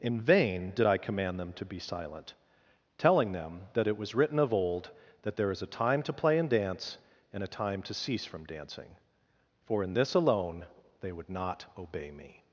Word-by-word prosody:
In 120 Hz, -1 st, -1 dB
vain 110 Hz, -, +4 dB
did 115 Hz, 0 st, +5 dB
I 100 Hz, -2 st, +6 dB
command 95 Hz, -2 st, -3 dB
them 90 Hz, 0 st, -7 dB
to 95 Hz, +3 st, -9 dB
be 95 Hz, -2 st, -10 dB
silent, 85 Hz, -2 st, -9 dB, 0.6 s
telling 100 Hz, -, +5 dB
them 85 Hz, +1 st, -9 dB
that 115 Hz, -2 st, +2 dB
it 105 Hz, 0 st, +1 dB
was 105 Hz, 0 st, -7 dB
written 150 Hz, +3 st, +3 dB
of 145 Hz, -6 st, +4 dB
old 90 Hz, -2 st, 0 dB, 0.3 s
that 105 Hz, -, -4 dB
there 100 Hz, -3 st, +1 dB
is 95 Hz, -, -5 dB
a -, -, -6 dB
time 130 Hz, +5 st, +1 dB
to 160 Hz, -, -4 dB
play 155 Hz, +2 st, +4 dB
and 165 Hz, -1 st, +1 dB
dance 95 Hz, -, 0 dB, 0.4 s
and 100 Hz, 0 st, -6 dB
a -, -, -4 dB
time 100 Hz, -2 st, -4 dB
to -, -, -8 dB
cease -, -, -3 dB
from 80 Hz, -, -12 dB
dancing, 80 Hz, -2 st, -12 dB, 0.7 s
for 105 Hz, -3 st, 0 dB
in 90 Hz, -1 st, -6 dB
this 130 Hz, +5 st, +2 dB
alone 90 Hz, -, +2 dB, 0.3 s
they 95 Hz, -, -7 dB
would 85 Hz, +1 st, -12 dB
not 90 Hz, -1 st, -5 dB
obey 75 Hz, 0 st, -10 dB
me. 70 Hz, -1 st, -19 dB
95 Hz, 200 wpm, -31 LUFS, 90-115 Hz, 0.7 s, I